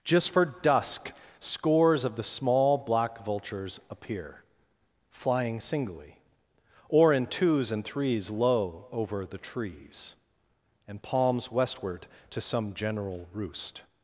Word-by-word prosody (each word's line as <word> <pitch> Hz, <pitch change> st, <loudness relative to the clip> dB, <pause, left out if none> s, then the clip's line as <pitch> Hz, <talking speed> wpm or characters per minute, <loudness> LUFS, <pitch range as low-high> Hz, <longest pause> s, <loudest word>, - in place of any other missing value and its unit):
Just 175 Hz, +2 st, +4 dB
for 180 Hz, 0 st, +5 dB
dusk 130 Hz, -, +1 dB, 0.3 s
scores 160 Hz, -3 st, +4 dB
of 115 Hz, -3 st, -3 dB
the 115 Hz, -, -4 dB
small 135 Hz, +5 st, +3 dB
Black 115 Hz, -3 st, -1 dB
Vultures 100 Hz, -2 st, -6 dB
appear, -, -, -10 dB, 0.7 s
flying 125 Hz, -3 st, -1 dB
singly, 115 Hz, -, -6 dB, 0.7 s
or 155 Hz, 0 st, +8 dB
in 130 Hz, -3 st, +2 dB
twos 150 Hz, -, +2 dB
and 105 Hz, -1 st, -3 dB
threes 120 Hz, -7 st, -2 dB
low 105 Hz, -5 st, +1 dB
over 105 Hz, -4 st, -4 dB
the 100 Hz, -, -12 dB
trees 90 Hz, -, -9 dB, 0.7 s
and 100 Hz, 0 st, -13 dB
palms 130 Hz, 0 st, +1 dB
westward 120 Hz, -7 st, -2 dB, 0.2 s
to -, -, -6 dB
some 110 Hz, -4 st, -2 dB
general 100 Hz, -3 st, -5 dB
roost. 100 Hz, -6 st, -7 dB
115 Hz, 120 wpm, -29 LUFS, 105-135 Hz, 0.7 s, or